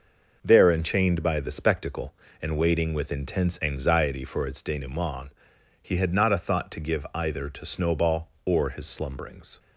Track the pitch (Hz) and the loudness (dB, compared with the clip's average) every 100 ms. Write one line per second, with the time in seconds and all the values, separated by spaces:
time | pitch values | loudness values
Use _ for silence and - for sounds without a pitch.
0 | _ _ _ _ - 110 92 80 80 98 | _ _ _ _ 6 8 8 6 0 2
1 | 92 82 80 78 69 - 110 92 - - | 2 2 0 -2 -4 0 0 0 -4 -6
2 | 69 _ - - 78 78 85 85 80 78 | -10 _ -20 -10 -4 0 2 2 0 -2
3 | 69 69 69 95 90 - 76 67 76 82 | -4 -6 -4 0 0 0 -4 -2 2 2
4 | 76 67 64 - 67 - - 73 65 71 | 0 -4 -6 -4 -4 -6 -6 -6 -6 -4
5 | 85 65 69 _ _ _ _ _ - 87 | -4 -6 -12 _ _ _ _ _ -4 0
6 | 90 95 110 95 - 90 - - 78 78 | 2 2 2 2 0 -2 -2 -6 -2 -4
7 | 71 82 82 69 69 - - - 87 80 | -4 -4 -4 -4 -8 -8 -8 -2 0 2
8 | 85 80 82 _ - 85 71 - - - | 2 0 -4 _ 0 0 0 -2 -4 -2
9 | 76 67 55 50 - - _ | -4 -6 -12 -14 -18 -20 _